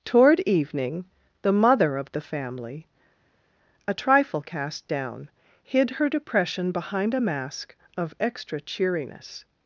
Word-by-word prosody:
Toward 265 +7 +7
evening 155 - -1 0.4
the 195 - +3
mother 210 - +5
of 135 0 -6
the 150 - -5
family, 135 0 -8 1.0
a 200 - 0
trifle 265 - +3
cast 145 -1 -7
down, 135 -2 -6 0.3
hid 265 -1 +2
her 295 +2 0
depression 200 - -1
behind 195 +5 -2
a 260 - +1
mask 145 - -4 0.2
of 170 -4 -5
extra 215 -9 -4
cheeriness. 170 0 -5
175 Hz, 125 wpm, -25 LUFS, 145-235 Hz, 1.0 s, Toward